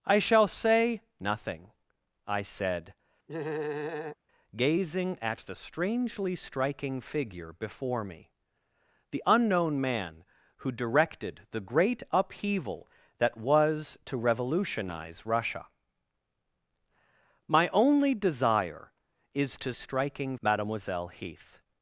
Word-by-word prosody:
"I 200 +1 +6
shall 220 0 +7
say 225 +1 +3 0.2
nothing," 100 -3 -4 0.5
I 105 0 -1
said, 95 -4 -4 1.6
gazing 175 - +1
at 110 0 -2
the - - -12
strangely 200 0 -2
striking 135 -3 -3
figure 95 - -6
before 110 - -5
me 85 -5 -14 0.8
the - - -5
unknown 175 - +5
man 95 -11 -2 0.3
who 130 - -4
directed 125 +7 0
the 110 - -5
great 195 - +2
upheaval 195 +1 -1 0.3
that 120 -1 +1
was 150 +4 +3
to 130 - -5
revolutionize 115 - -1
Russia. 115 0 -1 1.8
"My 160 +2 +6
only 280 +5 +6
desire 125 - +1 0.4
is 140 -4 -1
to 130 - -4
striking 135 +1 -3
Mademoiselle 105 -4 -1
Heath." - - -14
130 Hz, 95 wpm, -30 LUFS, 110-180 Hz, 1.8 s, shall